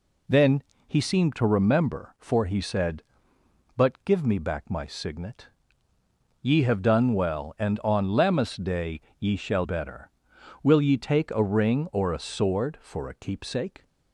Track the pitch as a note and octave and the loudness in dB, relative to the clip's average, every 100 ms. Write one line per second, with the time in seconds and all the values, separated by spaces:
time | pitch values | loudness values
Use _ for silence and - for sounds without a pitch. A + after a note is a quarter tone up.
0 | _ _ - C3+ C#3+ C#3 _ _ _ D3+ | _ _ 0 4 4 2 _ _ _ -2
1 | - F#3+ E3 - A2 G#2 G2 D3+ D3+ D2+ | 0 0 0 0 2 4 4 2 0 -4
2 | - _ - A#2+ F#2+ G2+ - - F2 D#2 | -12 _ -2 0 0 -4 -2 -2 -2 -4
3 | _ _ _ _ _ _ _ - C3+ - | _ _ _ _ _ _ _ 0 0 0
4 | - G3 C3+ G2 D#2+ D#2 - E2+ C#2+ - | -2 0 2 0 -2 -6 -6 -8 -8 -10
5 | F2 D2+ F#2 - - _ _ _ _ _ | -10 -8 -12 -12 -20 _ _ _ _ _
6 | _ _ _ _ B2 D#3 B2 G#2 G#2 A2 | _ _ _ _ 0 2 2 2 2 4
7 | B2 G2+ F2 D2+ D2 - G#2 G#2 A2 G#2 | 2 2 0 -2 -8 -4 -2 -2 0 0
8 | F#2+ A2 F#3+ E3+ A#2 - F#2 F2 E2 D#2+ | 2 2 2 2 -2 -4 -2 -2 -4 -8
9 | _ _ G2+ G2+ - G2+ F2 E2+ D2+ - | _ _ -4 -2 -2 -2 0 -4 -6 -12
10 | - _ _ _ - - C3+ D3+ C#3+ C3+ | -20 _ _ _ -20 -2 4 4 4 0
11 | - D3 D#3+ - G#2 G#2+ G#2+ B2+ D#3 G2+ | 2 -2 0 -2 2 2 2 0 -2 -2
12 | F#2 D#2 - - G2+ F#2 C3+ D#3+ - E2 | -2 -2 -8 -2 0 0 -4 -8 -12 -10
13 | C2+ - - G2 - - - - _ _ | -10 -10 -10 -8 -6 -8 -8 -12 _ _
14 | _ | _